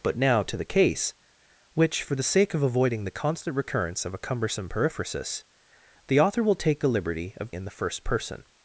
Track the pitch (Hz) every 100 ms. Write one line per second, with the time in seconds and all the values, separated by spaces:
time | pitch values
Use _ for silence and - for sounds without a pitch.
0 | - 113 135 117 - 92 - 190 180 76
1 | - - _ _ _ _ _ - 160 -
2 | - 139 - 185 202 160 139 120 127 113
3 | 98 - 147 165 - 135 - 123 85 87
4 | 90 95 - 123 110 - 90 107 147 -
5 | 90 73 - - _ _ _ _ _ _
6 | - 135 180 240 214 190 160 147 139 113
7 | 85 82 90 - 110 87 95 - 90 -
8 | - 120 - - - _